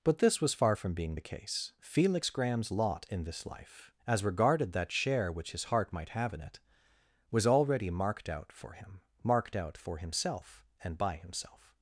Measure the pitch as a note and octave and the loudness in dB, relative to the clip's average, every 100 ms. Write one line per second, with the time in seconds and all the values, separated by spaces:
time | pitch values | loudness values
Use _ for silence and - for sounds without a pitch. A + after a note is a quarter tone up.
0 | - D#3 A#3 - D3 - A#2 G#2 F#2+ E2+ | 2 6 4 6 0 4 4 4 -2 -2
1 | D#2+ D#2 - - - - - _ - - | -2 -4 -8 -12 -8 -8 -8 _ -2 2
2 | F#3+ F3+ - - B2 A#2 A2 G2+ A2 - | 2 2 -2 0 0 0 -2 0 0 -2
3 | - F#2+ E2 - - - - - - _ | -6 -6 -4 -8 -12 -12 -16 -20 -20 _
4 | - A2+ G2+ F#2 A#2 D#3 G#2 F2+ E2+ - | -2 0 0 4 4 4 0 -2 -2 -2
5 | C3 C3 F#2 E2 E2 F2+ - A#2 G2 E2+ | 0 0 0 -4 -8 -10 0 0 0 -6
6 | D#2+ A2+ A#2+ D#2+ D2+ - _ _ _ _ | -6 -4 -4 -6 -12 -18 _ _ _ _
7 | _ _ _ A2+ A2+ C3+ C#3+ C3+ F#2 F2 | _ _ _ 2 6 6 4 2 0 0
8 | G2 G#2+ - D#2 - - - - G2+ F#2+ | 0 -2 -6 -8 -8 -16 -16 -14 -18 -20
9 | _ _ A#2 A#2+ - G2+ D#2+ - - D#2+ | _ _ 2 2 2 -4 -4 -8 -8 -6
10 | E2+ - F3+ G2+ - - _ _ F2+ E2 | -6 -4 -4 -6 -10 -20 _ _ -8 -2
11 | G2+ D#2 - - - - - _ | -2 -2 -10 -10 -12 -18 -20 _